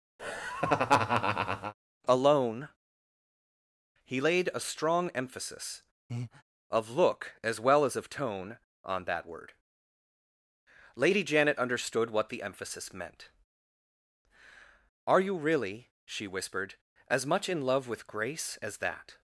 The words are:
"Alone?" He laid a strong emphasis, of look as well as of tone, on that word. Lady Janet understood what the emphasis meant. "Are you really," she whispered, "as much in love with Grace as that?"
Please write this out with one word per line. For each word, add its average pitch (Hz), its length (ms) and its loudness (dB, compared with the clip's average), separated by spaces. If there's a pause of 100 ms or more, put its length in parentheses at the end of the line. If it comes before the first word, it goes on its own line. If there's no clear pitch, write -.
(2000)
"Alone?" 127 640 4 (1300)
He 131 160 -4
laid 175 360 2
a 120 80 -4
strong 170 520 0
emphasis, - 720 -8 (880)
of 110 200 0
look 139 520 2
as 110 180 -2
well 135 240 6
as 127 120 0
of 110 160 -6
tone, 107 480 -6 (240)
on 92 220 -4
that 87 200 -4
word. 82 280 -14 (1400)
Lady 185 280 4
Janet 147 340 4
understood 120 540 0
what 107 180 2
the 120 140 -8
emphasis - 500 -10
meant. 87 360 -14 (1800)
"Are 156 120 6
you 190 160 0
really," 131 540 0 (160)
she - 220 -8
whispered, 95 480 -6 (320)
"as 131 180 0
much 175 240 0
in 170 140 -2
love 127 240 2
with 110 180 -6
Grace 117 520 -6
as 107 240 -8
that?" - 380 -8 (220)